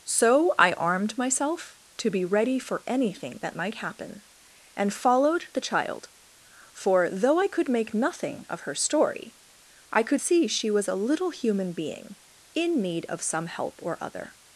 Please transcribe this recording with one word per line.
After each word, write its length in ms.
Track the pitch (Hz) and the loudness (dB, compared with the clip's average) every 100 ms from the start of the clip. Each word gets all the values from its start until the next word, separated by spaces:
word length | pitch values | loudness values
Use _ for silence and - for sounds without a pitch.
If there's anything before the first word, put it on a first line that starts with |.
"So 500 | - - 233 269 349 - | -2 4 6 6 4 4
I 160 | 180 | 4
armed 440 | - 170 185 214 220 | 4 0 0 -2 -2
myself, 640 | 254 262 294 339 - - - - | -2 0 0 -2 -8 -20 -20 -4
to 120 | 226 | -2
be 160 | 185 | 0
ready 320 | 180 208 233 262 | 2 2 2 0
for 240 | - 185 - | -2 -6 -2
anything 520 | 254 233 - 135 - | 0 0 -2 -10 -8
that 140 | 165 | -8
might 200 | 151 180 | -6 -6
happen, 480 | 226 170 - - 202 - - - - - | -6 -10 -8 -12 -14 -20 -20 -20 -20 -12
and 180 | - 202 | -2 -2
followed 520 | - 254 254 285 339 - | 2 4 4 4 2 -2
the 80 | 269 | -6
child; 480 | - 170 - - - - - - - - - | -2 -2 -2 -8 -14 -20 -20 -20 -20 -20 -20
for, 360 | - 202 185 170 | -4 2 4 4
though 300 | 190 247 330 | 2 2 4
I 100 | 392 | 2
could 220 | 359 311 | 0 0
make 240 | 240 220 | 0 0
nothing 520 | 208 285 - - - - | -2 -2 -2 -8 -8 -10
of 120 | - | -8
her 140 | - | -6
story, 600 | 143 - 302 254 - - - - - - - - | -4 0 4 2 0 -14 -20 -20 -20 -20 -20 -2
I 120 | - | 0
could 180 | 226 277 | 2 0
see 280 | - 349 226 | 2 2 2
she 220 | - 220 | 0 0
was 160 | 208 202 | 0 0
a 80 | |
little 360 | 190 220 294 370 | -2 0 0 -2
human 420 | - 233 196 185 | -2 0 0 -2
being 420 | 170 151 - - 202 - - - | -4 -6 -8 -16 -20 -20 -20 -6
in 260 | 311 339 320 | -2 0 2
need 240 | 185 170 - | 0 -2 -4
of 140 | 160 | -6
some 260 | - 160 165 | -4 -4 -6
help 320 | - - - | -6 -6 -6
or 180 | 180 - | -8 -6
other. 340 | - 90 87 - - | -8 -10 -14 -18 -20